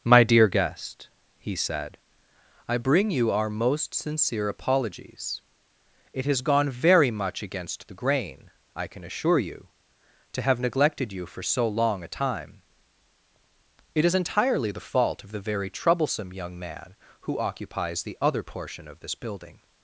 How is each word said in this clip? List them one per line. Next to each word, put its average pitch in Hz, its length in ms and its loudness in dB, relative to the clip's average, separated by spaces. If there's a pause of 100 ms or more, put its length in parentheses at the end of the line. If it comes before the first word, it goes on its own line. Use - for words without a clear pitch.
"My 120 200 8
dear 113 240 8
guest," - 640 -2 (280)
he 101 180 -6
said, 76 440 -6 (680)
"I 120 120 0
bring 170 320 2
you 120 180 2
our 107 220 0
most 120 420 0
sincere 110 560 -2
apologies. - 920 -4 (680)
It 131 140 -4
has 135 160 0
gone 143 300 2
very 143 400 6
much 104 320 -4
against 90 440 -8
the - 60 -14
grain, 113 560 -4 (260)
I 90 120 -6
can 92 160 -14
assure 156 340 0
you, 85 300 -4 (640)
to - 80 -6
have 123 180 2
neglected 127 540 0
you 90 140 -6
for 92 160 -12
so 120 260 0
long 107 340 0
a 85 60 -10
time. 90 540 -6 (1300)
It 156 120 4
is 170 80 4
entirely 185 580 0
the 95 80 -8
fault 110 420 0
of 104 100 -14
the 107 80 -4
very 98 300 -4
troublesome 156 600 0
young 90 260 -8
man 85 380 -10 (260)
who 143 160 -4
occupies 95 680 -4
the 104 180 -8
other 139 200 2
portion 82 460 -10
of 73 120 -16
this - 140 -8
building. 92 460 -10 (240)